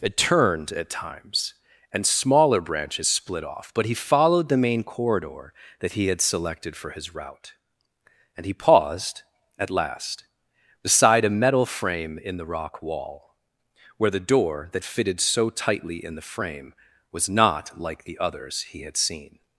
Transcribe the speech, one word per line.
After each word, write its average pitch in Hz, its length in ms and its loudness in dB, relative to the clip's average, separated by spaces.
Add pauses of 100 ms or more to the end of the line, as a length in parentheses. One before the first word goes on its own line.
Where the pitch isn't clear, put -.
It - 160 -2
turned 92 540 4
at 82 180 -6
times, - 640 -6 (380)
and 98 160 0
smaller 135 520 4
branches 78 480 -4
split - 380 -2
off, 71 300 -12
but 110 100 0
he 113 100 -2
followed 160 540 4
the 139 100 4
main 120 240 2
corridor 80 680 -4 (280)
that 90 120 -2
he 101 160 0
had 92 140 0
selected 82 520 -4
for - 180 -12
his 82 220 -12
route. 71 380 -14 (840)
And 85 100 -10
he 95 80 -4
paused, 87 680 2 (340)
at 98 120 -4
last, 80 540 -4 (580)
beside 113 440 6
a 104 40 2
metal 123 360 4
frame 82 520 -4
in 92 200 -8
the 82 80 -10
rock 80 360 -8
wall, 73 540 -10 (600)
where 107 120 4
the 95 100 -2
door 87 520 2
that - 140 -4
fitted 98 340 -2
so 113 300 0
tightly 85 520 -4
in 82 140 -10
the 78 60 -14
frame 71 520 -8 (380)
was - 160 -2
not 95 500 2
like 82 260 -8
the - 140 -12
others 76 440 -6
he - 200 -14
had 73 140 -12
seen. - 440 -6 (200)